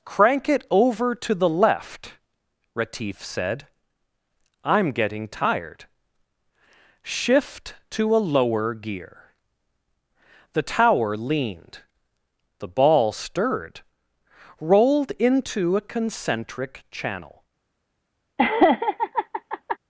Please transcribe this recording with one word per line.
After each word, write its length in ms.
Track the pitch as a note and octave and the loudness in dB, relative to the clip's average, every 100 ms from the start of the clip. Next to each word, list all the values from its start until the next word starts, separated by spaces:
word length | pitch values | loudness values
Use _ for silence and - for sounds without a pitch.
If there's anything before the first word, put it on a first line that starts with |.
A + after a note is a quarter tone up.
"Crank 440 | - - G#3+ C#4 - | -8 4 4 4 0
it 160 | C#4 - | 0 2
over 440 | F#3+ B3+ G#3 B3 | 4 4 2 -2
to 200 | A#3+ - | -4 -4
the 140 | F#3+ F3+ | 0 2
left," 640 | D#3+ G#3 F2+ - - - - _ _ _ _ _ | 4 2 2 -6 -18 -20 -20 _ _ _ _ _
Retief 500 | - A2+ - G#2+ F#2 | -6 -6 -4 -8 -8
said. 440 | - - F#2 B2 - _ _ _ _ _ _ _ _ _ | -10 -4 -4 -6 -10 _ _ _ _ _ _ _ _ _
"I'm 280 | C#3+ G3 F3 | 0 2 2
getting 360 | A#2+ G#2+ G#2+ G#2+ | 0 -2 -2 -10
tired." 580 | - A3 D3+ E2 E2 - _ _ _ _ _ _ _ _ _ _ _ | -2 -2 -2 -8 -18 -20 _ _ _ _ _ _ _ _ _ _ _
"Shift 720 | - - - C4 - - - - _ | -10 -6 2 2 2 -16 -18 -20 _
to 240 | - A3 | -4 2
a 20 | A3 | 2
lower 560 | G3 C#3+ B2 A2 A2 | 2 2 2 0 -2
gear." 600 | A2+ G#2+ F#2+ E2+ - _ _ _ _ _ _ _ _ _ _ _ - _ | -6 -8 -8 -10 -20 _ _ _ _ _ _ _ _ _ _ _ -20 _
The 80 | - | -4
tower 580 | - - A#3 D#3+ G#2+ G#2+ | -2 2 4 4 0 -2
leaned. 680 | A#2+ D3+ A#2+ E2+ - - _ _ _ _ _ _ _ _ | -4 -2 -4 -8 -16 -20 _ _ _ _ _ _ _ _
The 80 | F#2 | -6
ball 460 | A2 C#3+ D#3 A2 | 2 4 4 2
stirred, 680 | - - - A#3+ C#3+ E2 - _ _ _ _ _ _ - - | -4 -8 -4 -4 -4 -10 -20 _ _ _ _ _ _ -20 -12
rolled 520 | D#3 G3+ B3 D4 C#4 | 4 6 6 2 0
into 640 | - A#3+ C4 - G#3+ E3+ G3 | 0 2 2 0 -2 0 0
a 40 | |
concentric 1040 | - A#3 A3+ - - A2+ A2+ - C3 - _ | -2 -6 -4 -4 -4 -4 -4 -8 -10 -10 _
channel. 540 | - A#2+ F#2+ D2+ - _ _ _ _ _ _ _ _ _ - C4+ A4 F4+ A#3+ A#4 - - - - F#4+ _ - - - | -8 -8 -8 -12 -20 _ _ _ _ _ _ _ _ _ -2 0 2 2 2 -2 -4 -6 -6 -8 -14 _ -16 -10 -12